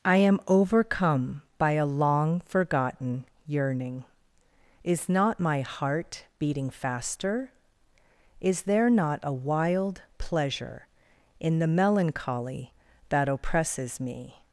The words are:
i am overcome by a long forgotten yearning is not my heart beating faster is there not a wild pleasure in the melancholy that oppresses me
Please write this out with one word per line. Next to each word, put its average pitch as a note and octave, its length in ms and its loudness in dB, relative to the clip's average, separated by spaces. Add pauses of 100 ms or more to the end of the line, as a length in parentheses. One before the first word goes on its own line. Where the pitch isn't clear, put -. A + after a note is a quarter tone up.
i F#3 140 6
am G3 300 6
overcome F#3 960 2 (160)
by D#3 140 2
a D3+ 120 2
long D3 640 2
forgotten C3 760 -2 (200)
yearning C3 600 -4 (760)
is F3 280 -2
not F#3+ 320 2
my D3+ 200 0
heart D3 640 -6 (160)
beating C#3 320 -4
faster F#3+ 800 -6 (880)
is F3+ 220 0
there G#3+ 280 2
not E3 340 4
a C#3+ 100 -4
wild E3 680 -2 (140)
pleasure B2+ 720 -4 (540)
in D#3+ 180 2
the E3 80 2
melancholy D#3+ 1040 0 (380)
that C#3+ 180 2
oppresses C#3 720 -2
me B2 380 -10 (160)